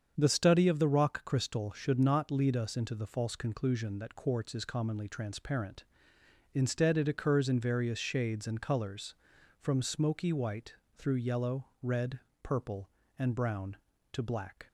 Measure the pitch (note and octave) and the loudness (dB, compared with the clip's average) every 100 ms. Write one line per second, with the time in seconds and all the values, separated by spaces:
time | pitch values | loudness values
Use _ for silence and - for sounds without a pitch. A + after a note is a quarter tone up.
0 | _ - D3 - F3 E3+ F3+ D3+ D3+ C#3+ | _ 2 2 6 6 8 6 4 4 4
1 | D3 - - C3 - A#2 G#2 - - B2+ | 2 0 -2 -2 0 -4 -6 -4 0 4
2 | C3 D3 - C#3 C#3 B2 G#2+ B2 A#2 A2 | 4 4 0 0 2 0 -2 -4 -4 -4
3 | G#2+ - A#2 - A#2 G#2+ C3 A#2+ A2+ G2+ | -4 -4 -4 -4 -6 -2 0 0 -2 -6
4 | A2+ - C#3+ A#2+ - A2+ - B2 A2+ G#2+ | -8 -4 -2 -2 -4 -8 -6 -2 -2 -2
5 | G#2 - G#2+ F#2+ - C#3 G2 - _ _ | -6 -6 -8 -8 -4 -4 -4 -10 _ _
6 | _ _ _ _ _ C#3 C3 - E3 D#3+ | _ _ _ _ _ 0 0 4 4 4
7 | D3 C#3+ D3+ C#3+ C3 B2+ A#2+ A#2+ A#2+ A2 | 0 0 2 4 4 2 2 0 0 -2
8 | - C3+ A#2 A2 A2 A2+ - C3+ G2+ G2+ | -2 -2 -2 -2 -4 -6 0 -2 -2 -8
9 | - - _ _ _ _ - C3+ B2+ - | -14 -16 _ _ _ _ 0 0 0 0
10 | D3+ D#3 F3 D3+ A#2+ G#2 - - _ - | 0 0 -2 0 -2 -4 -10 -20 _ -6
11 | C#3+ C3 A#2+ B2 B2 C3 - _ B2 B2 | -2 0 0 -2 -2 -4 -8 _ -2 0
12 | B2 C3 _ _ - C3 - G2 G2 _ | -2 -6 _ _ -4 -4 -2 -8 -10 _
13 | _ - B2+ A#2 A#2+ G2+ F#2+ G2 _ _ | _ -4 -2 0 -2 -2 -6 -10 _ _
14 | _ - A2+ A#2 F#2+ _ - | _ -6 -4 -4 -6 _ -20